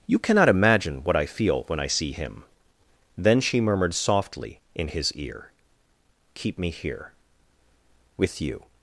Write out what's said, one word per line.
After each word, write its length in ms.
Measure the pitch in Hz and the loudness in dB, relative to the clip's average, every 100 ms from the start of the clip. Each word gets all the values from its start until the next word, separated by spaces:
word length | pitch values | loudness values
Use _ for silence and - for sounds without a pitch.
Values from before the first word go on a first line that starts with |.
| - | 2
You 120 | 226 | 0
cannot 300 | - 208 156 | 4 6 6
imagine 540 | 95 107 110 82 69 | 6 6 4 0 -6
what 120 | 73 | -2
I 100 | 80 | 0
feel 380 | 73 - 104 65 - | -2 -2 0 0 -2
when 120 | 78 | -6
I 80 | 69 | -2
see 240 | - 73 | -4 -4
him." 320 | 67 67 52 - _ _ _ _ _ _ - | -6 -10 -12 -20 _ _ _ _ _ _ 0
Then 220 | 98 123 | 4 4
she 200 | - 123 | 2 0
murmured 320 | 107 98 90 | 2 2 0
softly 640 | - - 101 98 - 58 - _ | 0 0 0 0 -12 -14 -14 _
in 140 | - 78 | -8 -6
his 220 | 82 71 | -4 -6
ear: 380 | - 67 - - _ _ _ _ _ _ _ _ | -6 -10 -10 -18 _ _ _ _ _ _ _ _
"Keep 220 | - 110 95 | -8 -8 -4
me 140 | 87 | -6
here, 420 | - 80 - - _ _ _ _ _ _ _ _ _ _ - | -4 -8 -8 -14 _ _ _ _ _ _ _ _ _ _ -4
with 240 | 92 - | -4 -2
you." 240 | 73 55 - _ | -8 -8 -16 _